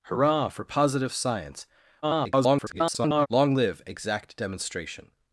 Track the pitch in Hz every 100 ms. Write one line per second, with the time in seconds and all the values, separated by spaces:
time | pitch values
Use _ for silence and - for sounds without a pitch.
0 | - 120 147 156 113 - - 143 143 135
1 | 131 - 127 110 73 67 - _ _ _
2 | 151 156 123 135 127 139 - - 165 -
3 | 131 147 143 123 143 131 110 82 - -
4 | 107 104 - - 101 95 - 90 80 -
5 | - _ _